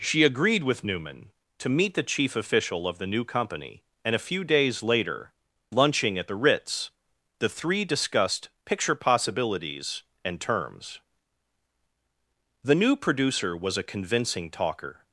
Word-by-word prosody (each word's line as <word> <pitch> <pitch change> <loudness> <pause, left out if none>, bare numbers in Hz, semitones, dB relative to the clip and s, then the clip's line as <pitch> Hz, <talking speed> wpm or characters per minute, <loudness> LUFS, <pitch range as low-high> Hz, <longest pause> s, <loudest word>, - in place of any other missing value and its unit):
She 155 -1 +5
agreed 165 - +4
with 130 -2 -1
Newman 80 -10 -6 0.3
to - - -4
meet 180 +9 +3
the 155 -5 -2
chief 135 -3 +1
official 90 -5 0
of 90 -1 -4
the 95 - -6
new 110 +5 -1
company, 110 - -5 0.2
and 115 0 +1
a - - -2
few 185 +1 -2
days 140 - +3
later, 115 0 0 0.4
lunching 135 -7 +3
at 90 - -5
the - - -5
Ritz, - - +2 0.5
the - - +2
three 190 +6 -1
discussed 145 -5 0 0.2
picture - - +1
possibilities 70 -1 -1 0.2
and 90 -1 -5
terms. - - -4 1.6
The 145 +4 +5
new 245 +9 +5
producer 135 - 0
was 95 +3 -2
a 95 - -2
convincing 100 -3 -2
talker. - - -5
120 Hz, 145 wpm, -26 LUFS, 95-150 Hz, 1.6 s, She